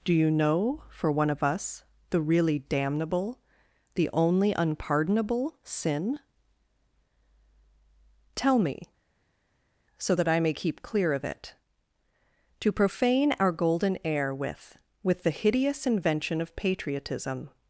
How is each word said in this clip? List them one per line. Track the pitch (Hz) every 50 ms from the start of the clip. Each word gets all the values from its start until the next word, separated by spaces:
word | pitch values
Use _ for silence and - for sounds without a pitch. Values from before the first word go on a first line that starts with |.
| _
Do | - 175
you | 160 160 156
know, | 156 156 156 151 156 170 208 247 294 311 - -
for | - - - 156
one | 143 147 151 151
of | 143 - -
us, | 143 151 202 - - - - _ _ _ _ _ _
the | - 170
really | 156 151 165 170 170 160 151 143
damnable, | 131 _ 156 139 139 139 143 151 160 156 180 175 190 214 254 _ _ _ _ _ _ _ _ _ _ _ _
the | - 160 - -
only | 160 165 170 180 190 196 208 -
unpardonable, | - 170 160 156 - - - 147 147 156 165 208 220 214 208 233 240 262 320 _ _
sin?"" | _ - - - - 170 143 147 175 226 285 302 _ _ _ _ _ _ _ _ _ _ _ _ _ _ _ _ _ _ _ _ _ _ _ _ _ _ _ _ _ _ _ _ _ _ _ _ _ _ _ _ _ _ _
Tell | - - 269 262 240
me, | 190 143 - - - _ _ _ _ _ _ _ _ _ _ _ _ _ _ _ _ _ _ _ _ _ _
so | _ - - 185
that | 165 165
I | 165 160 165
may | 165 160 151
keep | - - 170 151 - -
clear | - - 208 185 165 143
of | 135 -
it!"" | - - _ - - - _ _ _ _ _ _ _ _ _ _ _ _ _ _ _ _ _ _ _ _ _
To | - 214 190
profane | - 202 196 - - 254 247 247 262 285 294 - -
our | 196 185 165
golden | - 175 165 165 170 - 196 190 - -
air | 165 151 147 139 139 135
with | 135 143 127 - - - - - - _ _ _ _
with | - 185 180 - -
the | 170
hideous | 147 - - 214 214 254 269 277 285 - -
invention | 262 233 196 156 165 156 156 - - 165 160
of | 165 - _
patriotism." | - - 190 185 - - - 139 139 - - 143 - - 139 131 127 127 139 _ _ _